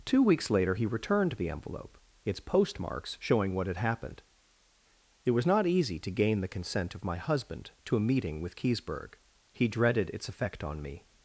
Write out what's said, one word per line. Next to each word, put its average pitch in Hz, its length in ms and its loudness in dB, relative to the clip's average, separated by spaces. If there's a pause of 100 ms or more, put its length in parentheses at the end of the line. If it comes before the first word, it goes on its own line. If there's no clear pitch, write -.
Two 262 180 4
weeks 190 260 4
later 95 260 4
he 110 120 0
returned 165 480 0
the 90 160 -2
envelope, - 480 -10 (260)
its 101 160 -2
postmarks - 800 -2
showing 98 360 2
what 92 120 0
had 90 100 -4
happened. 113 460 -4 (1000)
It 127 80 2
was 120 140 2
not 196 200 4
easy 160 320 2
to 92 120 -6
gain 104 300 4
the 95 80 -2
consent 90 460 -4
of 92 100 -10
my 90 120 -2
husband 127 560 -4 (140)
to 123 100 0
a 107 40 2
meeting 104 400 0
with 87 160 -6
Keseberg. - 580 -4 (380)
He 120 160 0
dreaded 113 420 2
its - 180 -8
effect - 340 -6
on 76 200 -6
me. 71 240 -12 (180)